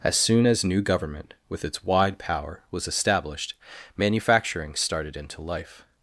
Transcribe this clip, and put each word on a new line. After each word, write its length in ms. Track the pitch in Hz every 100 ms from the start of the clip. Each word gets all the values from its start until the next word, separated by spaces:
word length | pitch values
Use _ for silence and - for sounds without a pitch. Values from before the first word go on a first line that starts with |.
As 140 | - -
soon 300 | - 113 120
as 180 | 113
new 180 | 95 95
government 520 | 98 92 78 73 - - _
with 160 | - 78
its 180 | -
wide 340 | 90 92 98 95
power 440 | - 80 73 76 _
was 160 | 90 -
established, 640 | - - 98 76 73 - - - - - -
manufacturing 760 | 104 107 - 113 - 85 76
started 440 | 73 - 80 76 73
into 260 | 76 -
life. 420 | 80 82 78 - - _